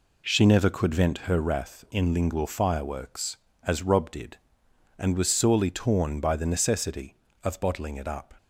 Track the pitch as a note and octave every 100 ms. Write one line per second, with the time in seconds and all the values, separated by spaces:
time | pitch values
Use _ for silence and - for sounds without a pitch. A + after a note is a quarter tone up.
0 | _ _ - - G#2 G#2 F#2 - F#2 D#2+
1 | F2 D2+ - F2 D#2+ C#2+ - - - G#2+
2 | F2 E2+ E2+ D#2+ D2 - G2 D#2 C#2+ C2+
3 | C#2 - - - _ _ - D#2+ F#2 F#2+
4 | D#2+ C#2 A#1 - _ _ _ _ _ -
5 | F#2+ F#2 F2+ - A#2 A2+ F#2+ - A#2+ G2+
6 | D#2 D2 D#2 D#2 E2 F2 - G#2+ - C#2+
7 | C2+ _ _ _ F#2+ - F#2+ F2 D2+ C#2+
8 | C#2 D2 - -